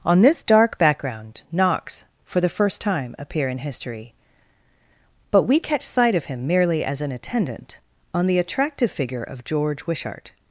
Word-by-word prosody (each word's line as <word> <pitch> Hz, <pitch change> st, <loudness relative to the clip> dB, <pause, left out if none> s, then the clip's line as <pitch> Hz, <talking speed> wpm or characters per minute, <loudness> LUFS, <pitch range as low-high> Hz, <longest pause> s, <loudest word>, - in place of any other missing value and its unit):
On 175 Hz, +2 st, +5 dB
this 280 Hz, +8 st, +7 dB
dark 220 Hz, +1 st, +5 dB
background 130 Hz, -9 st, 0 dB
Knox 180 Hz, 0 st, 0 dB, 0.2 s
for 180 Hz, -, -1 dB
the 180 Hz, -, +2 dB
first 205 Hz, +2 st, 0 dB
time 155 Hz, -, -2 dB
appear 145 Hz, 0 st, -3 dB
in 130 Hz, 0 st, -5 dB
history. 120 Hz, -4 st, -7 dB, 1.1 s
But 200 Hz, -, +5 dB
we 275 Hz, +6 st, +3 dB
catch 300 Hz, -4 st, -1 dB
sight 240 Hz, -4 st, +4 dB
of 170 Hz, -, -1 dB
him 130 Hz, -1 st, -7 dB
merely 175 Hz, -2 st, +2 dB
as 140 Hz, +2 st, -2 dB
an 145 Hz, -2 st, -3 dB
attendant 130 Hz, -, -4 dB, 0.3 s
on 175 Hz, -, 0 dB
the 185 Hz, -1 st, +2 dB
attractive 265 Hz, -, 0 dB
figure 130 Hz, -6 st, -5 dB
of 125 Hz, +1 st, -10 dB
George 150 Hz, +1 st, -2 dB
Wishart. 165 Hz, -4 st, -5 dB
165 Hz, 165 wpm, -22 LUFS, 135-200 Hz, 1.1 s, this